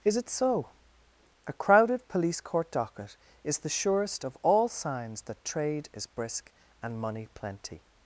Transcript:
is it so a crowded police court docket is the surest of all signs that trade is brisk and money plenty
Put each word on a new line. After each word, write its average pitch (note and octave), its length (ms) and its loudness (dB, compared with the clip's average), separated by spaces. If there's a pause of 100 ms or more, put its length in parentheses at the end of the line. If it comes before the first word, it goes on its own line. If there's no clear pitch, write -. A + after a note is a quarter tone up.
is G#3 140 2
it A#3+ 120 -4
so B3 400 0 (760)
a - 80 -10
crowded A3+ 540 6
police E3+ 340 0
court - 300 -2
docket G#2 460 -4 (260)
is D3 160 -2
the D#3 100 -6
surest G3 540 0
of C3 180 -8
all G#3+ 260 4
signs A#2+ 560 -6
that - 200 -10
trade D3+ 500 -4
is - 140 -10
brisk - 440 -8 (300)
and A#2 180 -6
money A2 360 -6
plenty - 480 -10 (220)